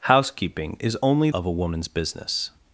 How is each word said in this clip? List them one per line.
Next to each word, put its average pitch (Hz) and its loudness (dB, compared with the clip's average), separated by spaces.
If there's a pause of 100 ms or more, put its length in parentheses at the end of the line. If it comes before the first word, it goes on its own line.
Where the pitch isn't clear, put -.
Housekeeping 92 2
is 113 -2
only 147 4
of 90 -2
a 90 0
Woman's 85 -2
Business. - -6 (240)